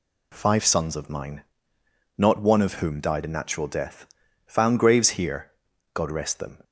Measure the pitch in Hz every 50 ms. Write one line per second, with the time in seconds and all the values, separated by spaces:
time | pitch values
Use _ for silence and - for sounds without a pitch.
0 | _ _ _ _ _ _ - - - 104 107 110 - - - 85 82 80 76 76
1 | 71 - 76 71 69 71 73 73 - _ _ _ _ _ _ _ _ _ _ _
2 | _ _ _ - 98 107 - 104 104 107 110 104 101 92 - - 92 82 76 73
3 | 71 82 78 78 76 78 80 78 67 - - - 76 73 - 80 69 - - -
4 | - _ _ _ _ _ _ _ _ _ - - 113 113 120 113 117 113 120 120
5 | 110 - - - 90 76 69 71 - _ _ _ _ _ _ _ _ _ _ -
6 | 82 73 78 78 76 - - _ - - - - - _